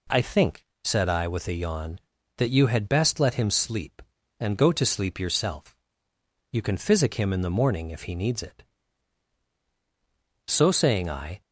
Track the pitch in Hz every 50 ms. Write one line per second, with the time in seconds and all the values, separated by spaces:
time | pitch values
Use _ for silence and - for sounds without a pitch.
0 | _ - - 127 123 - - 208 170 92 - - _ _ _ _ - - - 110
1 | 95 90 87 85 85 85 87 87 - - 87 85 85 82 80 80 80 80 85 -
2 | _ _ _ _ _ _ _ - 127 120 127 135 139 117 117 113 104 - 135 151
3 | 160 - - - 147 127 - - 113 104 - - - - 113 107 78 - _ -
4 | - _ _ _ _ _ _ _ 113 104 104 98 135 165 175 - 127 - - -
5 | 98 95 - - 92 87 - - - 101 82 76 _ - _ _ _ _ _ _
6 | _ _ _ _ _ _ _ _ _ _ - 113 - - 98 - - - 214 196
7 | 151 113 - - 107 98 95 90 90 87 87 104 131 139 104 80 82 82 80 -
8 | - - 87 87 92 120 120 110 - - _ - - _ _ _ _ _ _ _
9 | _ _ _ _ _ _ _ _ _ _ _ _ _ _ _ _ _ _ _ _
10 | _ _ _ _ _ _ _ _ _ - - - 151 180 185 - - 143 113 95
11 | 87 82 73 69 73 76 92 - _ _